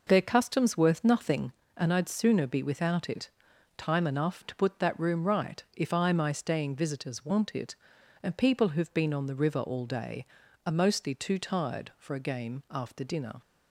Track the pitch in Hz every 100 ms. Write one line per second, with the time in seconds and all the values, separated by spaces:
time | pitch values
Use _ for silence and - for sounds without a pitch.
0 | - 190 - 240 - - 240 - 160 165
1 | 226 240 - 143 127 _ _ - 170 180
2 | 175 - 233 208 135 139 139 139 170 175
3 | - 113 - _ _ _ _ - - 165
4 | 165 139 165 - - - 196 _ 175 -
5 | 170 170 175 208 - - - - 156 175
6 | 180 170 151 143 - 160 143 135 160 143
7 | 135 120 - 202 214 123 117 - _ -
8 | _ _ 190 - 254 254 208 151 165 -
9 | 156 143 139 135 151 139 - 127 120 127
10 | 120 120 - - - _ - 160 185 202
11 | - 131 - 190 - 185 139 - - _
12 | - 139 135 127 117 131 - 143 123 -
13 | 131 165 131 - _ _ _